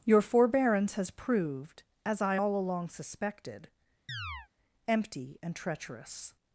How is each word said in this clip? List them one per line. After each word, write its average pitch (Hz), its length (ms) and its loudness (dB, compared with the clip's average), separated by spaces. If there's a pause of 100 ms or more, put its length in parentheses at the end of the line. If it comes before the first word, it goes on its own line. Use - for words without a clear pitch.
Your 214 180 8
forbearance 233 720 4
has - 180 -2
proved, 160 720 -2 (220)
as 214 160 -2
I 196 160 2
all 202 240 2
along 180 320 -2
suspected, - 800 -8 (1200)
empty 151 540 -4
and 170 120 -8
treacherous. - 840 -10 (180)